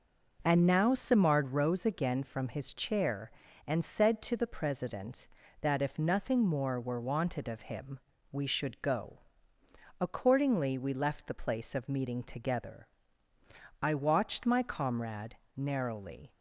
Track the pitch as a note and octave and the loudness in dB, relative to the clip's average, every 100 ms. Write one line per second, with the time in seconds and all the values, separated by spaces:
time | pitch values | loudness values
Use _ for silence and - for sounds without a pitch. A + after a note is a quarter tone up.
0 | _ _ _ _ E3+ E3+ F3 F3+ A3 C4 | _ _ _ _ 4 6 6 6 4 2
1 | - A3 E3+ D3 C3+ C#3 D3+ F3+ A3+ - | 4 4 6 4 2 0 2 2 -2 -2
2 | C3 B2+ C3+ - B2+ D3 - - - G#3+ | 0 0 -2 -4 -4 -4 -8 -8 -4 0
3 | D#3 G2+ A2 - - - - E3 - - | 0 -2 -8 -18 -20 -18 -4 -2 -2 4
4 | G#3+ A3 - A#3 A#3 - D3 C3+ B2 G2+ | 4 4 -4 -2 -4 -2 -4 -2 -6 -6
5 | G2+ - - - - - D3+ C#3+ C#3 - | -8 -12 -16 -20 -20 -4 0 0 0 0
6 | D#3 G3 - B3+ G#3 D3+ C3+ B2 A#2+ A#2+ | 0 0 2 2 4 2 0 -2 -2 -4
7 | A#2+ D3 E3+ - A#2+ A2+ - G#2+ C3+ C3+ | -2 0 0 -2 -6 -8 -8 -10 -8 -14
8 | _ _ _ C#3 C#3 - C3+ - C#3+ A#2+ | _ _ _ -4 -2 -2 -4 -4 -2 -2
9 | - - - _ _ _ - - - - | -4 -16 -20 _ _ _ -20 -20 -20 -6
10 | F3+ - B3+ C4+ C#4+ G#3 C#3 C3 C3+ C3 | -6 2 4 6 4 2 2 0 -2 0
11 | C#3+ D3 - - - A2+ - C3+ A#2+ C3+ | -2 -2 -8 -4 -2 -2 -2 -4 -2 -2
12 | B2+ A#2+ A#2 A#2+ B2 A#2+ G#2+ G2+ - _ | -2 -4 -6 -6 -2 -4 -4 -18 -20 _
13 | _ _ _ _ _ - - - D3 D3+ | _ _ _ _ _ -20 -20 -4 -2 2
14 | C#3+ D#3+ A3 - A#3+ B3 B3 - C3+ A#2+ | 4 4 2 -2 2 2 0 -2 0 0
15 | A#2 G#2+ A2 - _ - C#3 C3+ B2+ G#2+ | -4 -6 -10 -14 _ -6 -2 -2 -2 -4
16 | F#2+ D#2+ C#3 _ | -10 -14 -18 _